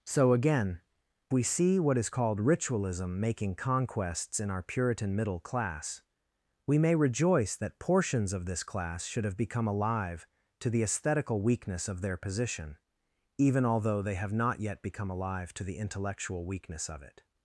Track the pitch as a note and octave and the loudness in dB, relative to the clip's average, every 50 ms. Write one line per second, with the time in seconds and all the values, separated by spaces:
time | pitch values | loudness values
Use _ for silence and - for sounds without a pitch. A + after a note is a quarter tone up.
0 | _ - - D3 C3+ B2+ B2 B2 A#2+ D#3 D3+ C3 G#2 F#2+ F2 - _ _ _ _ | _ -2 2 4 6 6 6 6 6 4 4 4 2 0 -2 -6 _ _ _ _
1 | _ _ _ _ _ _ C3 B2+ A#2 - - - F3 F3+ F#3+ F#3+ E3 C#3+ C3 B2 | _ _ _ _ _ _ 2 2 2 2 2 4 4 4 6 4 4 4 4 2
2 | A2 - - C3 A#2+ A2 G#2+ G2 G#2 C3 E3+ - - - B2+ G#2 G2 F#2+ F2+ F2 | 2 0 0 0 0 2 2 2 4 4 4 2 2 -2 0 0 0 0 -2 -2
3 | F#2 F2+ F2+ F#2+ G#2+ A#2 A2+ - G#2+ G2 F2+ - - C3+ B2+ C3 B2+ - - A#2 | -2 -2 -2 0 0 0 0 -2 -2 -4 -4 -4 0 0 2 2 0 0 -2 -2
4 | F#2+ F2 E2+ - - - - - G#2 G2+ F#2+ F#2 F2 - - B2+ B2+ B2 A#2 - | -2 -2 -4 -6 -8 -6 -6 -4 -4 -2 -4 -4 -6 -4 -2 0 0 0 0 0
5 | A2 G2 F#2+ G#2 A2 G#2 F2+ E2+ _ - - B2 A2+ F#2+ D#2+ D2 - - - - | -2 -2 0 0 0 -2 -2 -4 _ -6 -4 -4 -2 -4 -6 -6 -8 -10 -12 -12
6 | _ _ _ _ _ _ _ _ _ _ _ _ _ - C#3+ D3+ D#3+ D#3+ E3+ D#3 | _ _ _ _ _ _ _ _ _ _ _ _ _ 2 2 4 4 4 4 4
7 | D3+ C3+ A#2 - D#3 F3+ F#3 D3 G#2+ - - - G#2+ F2+ _ _ - - F3+ F#3+ | 4 2 2 2 2 4 4 4 2 0 -2 -6 -6 -6 _ _ 0 2 4 4
8 | E3+ - - A#2+ G#2 F#2 G2+ F#2 F2 F2+ F2+ - - - - G2 F2 E2+ E2+ E2+ | 4 2 0 0 0 0 -2 -4 -4 -4 -6 -6 -6 -6 -6 -4 -4 -4 -6 -8
9 | - - - B2 G#2 G#2 F#2 G#2 A#2 - - A#2+ A2+ G#2+ G2+ G2+ G#2 A2 A#2 A2 | -8 -6 -4 -2 -2 -2 -2 -2 -4 -2 -2 -2 0 0 0 0 0 0 0 0
10 | G2 F2 E2+ D#2+ - _ _ _ _ _ _ _ - B2 A2 A#2 A2 G2+ - - | -2 -4 -6 -10 -12 _ _ _ _ _ _ _ -2 0 2 2 2 0 -2 -2
11 | - D3+ D3+ D3+ C3 - A2+ G#2 G2 A#2 B2 - - G#2+ F#2 E2+ - - G2 F2+ | 0 0 0 0 0 0 -2 2 4 2 2 2 0 -6 -4 -4 -4 -6 -6 -4
12 | F#2+ G2 F#2 - - G2 F#2+ G#2+ B2 A2+ - - D#2+ D2+ D2+ _ _ _ _ _ | -2 -4 -4 -4 -4 -4 -2 -2 -2 -2 -4 -8 -10 -12 -14 _ _ _ _ _
13 | _ _ _ _ _ _ _ - C#3+ C#3 B2+ C3+ B2+ A#2 A2+ A2+ G#2+ A2+ G#2 G2+ | _ _ _ _ _ _ _ 2 2 4 4 4 2 2 2 2 2 2 0 0
14 | G2 G#2 G2 F2+ G#2+ F#2+ G#2+ A2+ A#2 B2 A2 - G#2 G#2 G2 - - G2+ - - | 0 -2 -2 -4 -2 -2 0 0 0 0 0 -2 -4 -6 -6 -6 -8 -8 -6 -6
15 | G#2+ F#2+ F#2 F2+ F#2 F#2+ F#2+ F#2 F2+ - - - G2+ F#2 F2 D2 G#2+ G2 - G2+ | -6 -6 -4 -4 -4 -4 -4 -6 -8 -10 -8 -8 -8 -8 -6 -6 -6 -6 -4 -4
16 | G2 G2+ F#2+ - - - F#2+ F2 F2 F2+ G2 F#2 - - E2+ D#2+ - - D#2+ D2 | -4 -4 -6 -6 -8 -6 -6 -6 -4 -4 -6 -6 -6 -10 -10 -8 -8 -10 -10 -12
17 | C#2+ - _ - _ _ _ _ | -14 -18 _ -20 _ _ _ _